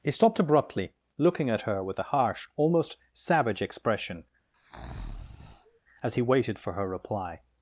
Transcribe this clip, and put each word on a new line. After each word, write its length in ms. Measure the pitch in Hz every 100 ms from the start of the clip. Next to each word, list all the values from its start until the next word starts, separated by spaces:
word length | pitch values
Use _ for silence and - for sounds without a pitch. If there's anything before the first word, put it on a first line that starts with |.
He 60 | 151
stopped 300 | - 226 220
abruptly, 560 | 160 151 - 107 92 _ _ -
looking 320 | 160 170 135
at 100 | 107
her 220 | - 98
with 160 | 95 95
a 100 | -
harsh, 380 | 143 117 - -
almost 420 | - 156 170 147 - _
savage 480 | - - 165 117 98
expression, 640 | 98 - 117 104 - 85 - _ _ _ _ - - - - - - - - - _ _ _ _
as 140 | 123 123
he 60 |
waited 360 | 120 131 113 101
for 160 | -
her 120 | 90 95
reply. 540 | 92 - 104 90 82 _ _